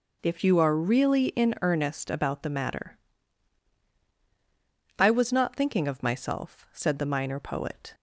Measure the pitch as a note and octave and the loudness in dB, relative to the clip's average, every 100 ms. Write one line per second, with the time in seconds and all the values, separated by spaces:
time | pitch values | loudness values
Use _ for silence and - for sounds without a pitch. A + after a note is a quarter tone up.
0 | _ _ E3+ F3 F#3 F3 D#3+ D#3 F3 B3 | _ _ -6 0 4 4 4 2 2 2
1 | C#4 C#4 B3+ - A#3 - F3+ E3+ D3 - | 4 2 0 0 0 0 0 0 -2 -6
2 | - D3+ C#3+ C#3 D3+ C#3 B2+ - - - | -6 -2 -2 -2 -6 -4 -4 -6 -10 -16
3 | _ _ _ _ _ _ _ _ _ _ | _ _ _ _ _ _ _ _ _ _
4 | _ _ _ _ _ _ _ _ _ - | _ _ _ _ _ _ _ _ _ 2
5 | G3 A#3 A#3+ B3+ B3+ - C#4+ G3+ C#3+ C3 | 4 4 2 2 0 0 -2 0 -2 -2
6 | B2 B2 - - - - - - D#3+ C#3+ | -2 -2 -4 -6 -6 -14 -20 -4 -2 -2
7 | C#3+ C#3 C3+ C3+ - - - - - - | -2 -2 -4 -6 -6 -6 -6 -10 -20 -20